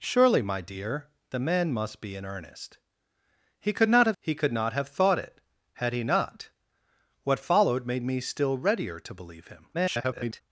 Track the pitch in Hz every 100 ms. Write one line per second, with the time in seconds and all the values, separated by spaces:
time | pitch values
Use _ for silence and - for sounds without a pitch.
0 | - 247 254 185 101 98 87 95 104 143
1 | - _ _ 123 139 180 170 117 107 -
2 | 104 98 98 98 82 - - _ _ _
3 | _ _ _ _ _ _ 208 208 220 240
4 | 226 208 - 151 143 117 113 120 139 -
5 | 190 151 - _ _ _ _ - 120 123
6 | 117 185 120 - - _ _ _ _ _
7 | _ _ - 135 - 185 175 127 123 127
8 | 123 131 - - 139 131 165 220 104 82
9 | - 95 87 82 - 82 _ 165 180 -
10 | 131 - 117 - _